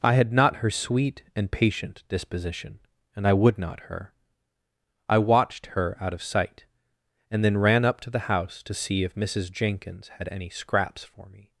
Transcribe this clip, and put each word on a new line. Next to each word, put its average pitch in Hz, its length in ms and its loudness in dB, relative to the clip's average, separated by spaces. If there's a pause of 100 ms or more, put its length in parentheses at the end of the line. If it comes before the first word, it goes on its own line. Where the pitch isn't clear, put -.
I 120 120 4
had 117 180 4
not 135 240 4
her 113 140 0
sweet 131 500 -2 (140)
and 101 160 -2
patient - 580 0
disposition, - 720 -6 (360)
and 101 120 0
I 101 60 6
would 104 260 6
not 82 220 -8
her. 87 340 -14 (920)
I 110 120 4
watched 113 480 2
her 87 340 -2
out 92 120 -4
of 87 100 -12
sight, - 420 -4 (640)
and 107 160 0
then 101 140 2
ran 110 260 4
up - 160 0
to - 80 -14
the 117 160 -4
house 92 380 -4
to - 100 -8
see 95 300 -2
if 92 120 -4
Missus 101 360 -4
Jenkins 98 560 -6 (100)
had - 140 -8
any 95 180 -10
scraps - 540 -2
for - 260 -20
me. 101 200 -20 (100)